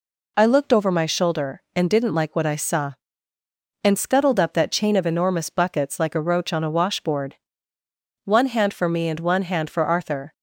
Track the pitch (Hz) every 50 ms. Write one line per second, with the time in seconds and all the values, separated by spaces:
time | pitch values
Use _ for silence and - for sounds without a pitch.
0 | _ _ _ _ _ _ _ 208 214 226 247 285 285 _ 247 214 202 196 180 170
1 | 160 160 - - 185 175 165 160 143 135 131 - _ _ _ 180 180 170 208 220
2 | 240 220 160 165 156 156 _ 170 156 156 147 147 - - - 156 143 139 139 _
3 | _ _ _ _ _ _ _ _ _ _ _ _ _ _ _ _ - 202 196 -
4 | - - - 269 277 285 247 196 170 165 - 170 156 - - - 214 214 208 196
5 | 165 170 165 170 180 185 185 170 156 - _ - 175 180 - 151 143 - - -
6 | 165 156 - 160 151 170 175 180 175 - 180 156 160 156 156 170 175 196 - -
7 | _ 165 147 143 139 135 - _ _ _ _ _ _ _ _ _ _ _ _ _
8 | _ _ _ _ _ 190 208 233 269 254 226 233 208 202 - - 180 170 170 165
9 | 165 165 160 160 165 175 180 190 190 165 190 165 156 151 - 170 156 - 170 170
10 | 160 - 151 135 135 151 _ _